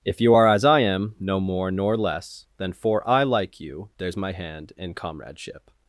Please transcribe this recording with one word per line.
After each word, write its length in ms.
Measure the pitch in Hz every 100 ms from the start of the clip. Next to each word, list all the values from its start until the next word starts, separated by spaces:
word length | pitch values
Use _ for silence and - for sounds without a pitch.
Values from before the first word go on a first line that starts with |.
If 160 | - -
you 140 | 117
are 160 | 117 113
as 160 | 104
I 160 | 135 151
am, 360 | 110 95 104 107
no 220 | 95 95
more 280 | 95 92 92
nor 280 | 95 101 110
less 480 | 101 80 - - _ _
then 140 | 92
for 360 | - 110 107 113
I 160 | 131
like 360 | 139 117 92 -
you 300 | 80 71 104 _
there's 180 | 92 92
my 160 | 95
hand 400 | 92 85 78 78 -
in 160 | 90
comradeship. 760 | 85 87 80 60 78 - 76 _ _